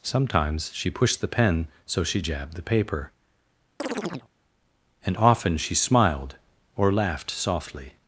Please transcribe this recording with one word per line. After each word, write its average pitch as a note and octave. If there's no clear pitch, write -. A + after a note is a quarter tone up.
Sometimes D#2+
she -
pushed -
the -
pen E2+
so -
she F2+
jabbed D2
the F2+
paper, G2
and F#2+
often G#2+
she -
smiled D#2
or G2
laughed G2
softly. D2